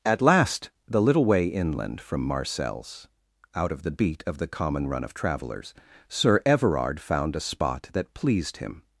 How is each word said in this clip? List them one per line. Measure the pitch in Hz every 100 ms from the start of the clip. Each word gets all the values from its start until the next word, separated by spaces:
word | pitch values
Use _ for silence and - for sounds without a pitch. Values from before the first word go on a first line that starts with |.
At | 113 110
last, | 131 - 85 - - _ -
the | 110
little | 113 156
way | 113 98
inland | 87 98 85 67 52 58
from | - 73
Marseilles, | 65 67 67 - 64 52 - - - _ _ _ _
out | 87 87
of | 76
the | 80
beat | 73 98 78
of | - 73
the | 82
common | - 80 71 69
run | 65
of | 57
travellers, | - 92 69 62 50 - - _ - _
Sir | - 127 104
Everard | 139 143 113 71 62 76
found | - 73 78
a | 76
spot | - - 69 65 -
that | 95 -
pleased | - 143 101 78 -
him. | 53 - _ _